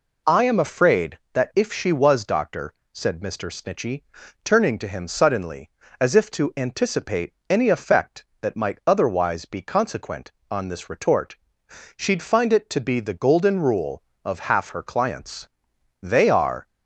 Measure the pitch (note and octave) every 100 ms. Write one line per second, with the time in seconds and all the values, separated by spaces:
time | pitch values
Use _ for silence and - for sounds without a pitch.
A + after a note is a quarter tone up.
0 | _ _ - F3 B3 G#3+ D3 - F3 G#2
1 | D#2+ - _ C3 B2 - G#3+ - F3+ D3
2 | C#3+ C3+ G2+ E2+ D2 E2 D2 _ _ -
3 | G#2+ E2 F#2+ - F2+ - - F#2+ A#2 C3+
4 | _ - - _ - A3 F#3+ G#2+ G#2 F#2
5 | F2 - D#3 A#2+ E2+ C#2+ C#2+ _ _ _
6 | B2+ F#3+ G#3 - D3 - B2+ - B3 -
7 | - G2 E2+ _ _ G3+ B3 F3 - C3
8 | - - _ _ G#2+ - G#2 - - G3
9 | C#3+ F2+ F2 E2+ - G2 - F#3+ A3 -
10 | - D#2 - _ _ G2+ F#2+ F2 - D#2+
11 | - A#2+ - - _ _ _ - - -
12 | - F#3 - A3+ A#3+ G#3+ _ D#3 B2+ B2
13 | G#2+ F2 B2+ E3 G3 F#3+ C#3+ G#2 D2 C2+
14 | _ _ G2 F#2 - G#2+ - F2 - B2
15 | B2 C2+ - - - _ _ _ _ _
16 | F2+ A#2+ G#3+ G#2+ C#2 B1 - _